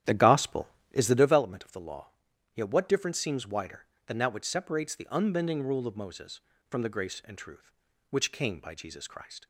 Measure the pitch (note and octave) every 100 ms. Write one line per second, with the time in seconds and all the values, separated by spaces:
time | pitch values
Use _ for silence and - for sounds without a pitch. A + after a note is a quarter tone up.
0 | - G#2+ A2+ C#3 - - - _ _ -
1 | A2+ B2 C#3 D3+ G#2 G2+ - F#2+ E2 C#2+
2 | - _ _ _ _ - G#2 D#3 F#3+ G3
3 | F3+ E3 D#3+ C#3 G#2 G2+ F#2 - - _
4 | - A2+ B2+ G#2 - E3+ - D#3 D#3 -
5 | - D3 G#3+ F3 E3+ D#3 C3+ C3+ A#2+ G#2
6 | G2 - - - _ _ _ B2+ A2+ G#2+
7 | F#2 - - G2 - C#2+ _ _ _ _
8 | _ C#3 - - C3+ E2 D#2+ D#2+ E2 D2
9 | - - - -